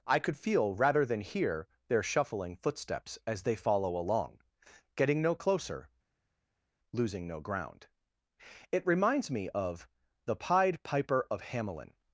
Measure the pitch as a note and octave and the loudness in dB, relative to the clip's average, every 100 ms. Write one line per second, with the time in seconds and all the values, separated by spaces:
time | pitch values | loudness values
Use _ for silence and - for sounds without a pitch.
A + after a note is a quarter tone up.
0 | - D3 - D3 G#3+ G3 G#2+ G2 C3+ D3 | 2 0 2 -4 0 2 2 4 4 4
1 | B2+ A2 G2+ G3 B2+ D#2+ - _ _ A#2 | 2 0 -2 -2 0 -2 -6 _ _ 0
2 | - D3+ C#3+ G#2+ F2 F2+ D3+ - - F2 | 2 0 0 -4 -6 -4 -4 -4 -6 -6
3 | - - - A2 B2 A2 A#2 G2+ F#2+ F2 | -6 -10 -6 -4 -2 -2 0 2 0 -2
4 | F2 A2 C2+ A1 _ _ - - _ - | 0 -2 -2 -12 _ _ -20 -20 _ 0
5 | C#3 D3 D#3+ E3 F#3+ F#3+ - C#2+ - _ | 2 2 0 0 0 0 -2 -10 -12 _
6 | _ _ _ _ _ _ _ _ _ A2+ | _ _ _ _ _ _ _ _ _ -2
7 | A#2 F#2+ F2 D#2+ D2+ G2 C#2+ G1+ - _ | -2 -2 -6 -8 -4 -4 -6 -12 -20 _
8 | _ _ _ _ - - - F3+ F3+ F3 | _ _ _ _ -20 -20 -4 0 2 4
9 | G3+ C#4+ - A#2+ F#2+ G2+ F#2 E2+ - _ | 4 2 0 -4 -2 -2 -4 -6 -14 _
10 | _ _ - G#2+ - F#3 F#3+ E3 - C#3+ | _ _ -4 -4 2 4 4 0 -2 -2
11 | C#3 C3 - G2+ - B2 G#2+ D#2+ A#1+ _ | 2 0 0 -6 -4 -4 -4 -8 -14 _
12 | _ | _